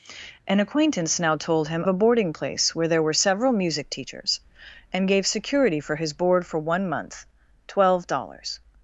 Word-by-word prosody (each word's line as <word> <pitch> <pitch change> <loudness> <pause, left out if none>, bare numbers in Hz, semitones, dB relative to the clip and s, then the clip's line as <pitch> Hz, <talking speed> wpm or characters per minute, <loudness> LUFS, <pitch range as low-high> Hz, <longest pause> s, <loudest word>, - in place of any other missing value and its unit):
An 195 +1 +3
acquaintance 205 - +1
now 160 -2 +2
told 155 0 -1
him 165 +2 -4
a 190 - +4
boarding 220 -3 +3
place 145 +1 0
where 165 0 0
there 165 -1 +2
were 155 0 +1
several 200 - +3
music 170 - -1
teachers, 135 -2 -3 0.5
and 190 +1 0
gave 195 -1 +3
security 225 - +1
for 150 +1 -5
his 160 -1 -4
board 180 +2 +2
for 165 - -4
one 170 +5 -1
month, - - -7 0.4
twelve 185 -2 +2
dollars. - - -6
180 Hz, 170 wpm, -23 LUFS, 160-195 Hz, 0.5 s, a